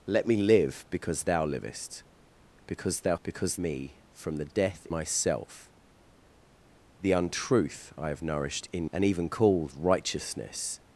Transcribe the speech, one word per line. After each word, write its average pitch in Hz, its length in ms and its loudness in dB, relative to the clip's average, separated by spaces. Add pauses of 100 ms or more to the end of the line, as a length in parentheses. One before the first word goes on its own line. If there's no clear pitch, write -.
Let 101 180 2
me 113 120 4
live 101 520 4
because 85 360 -4
thou 82 200 2
livest, - 600 -8 (640)
because - 340 -4
thou 87 220 2
because - 340 -4
me 69 440 -6 (100)
from 78 240 -8
the 76 80 -4
death 92 440 -2
myself, - 880 -4 (1200)
the 95 140 2
untruth 87 880 0
I 78 100 -4
have 73 140 -6
nourished 73 500 -4
in 85 200 -4
and 92 100 0
even 87 260 2
called 87 460 4
righteousness! - 1040 -2 (160)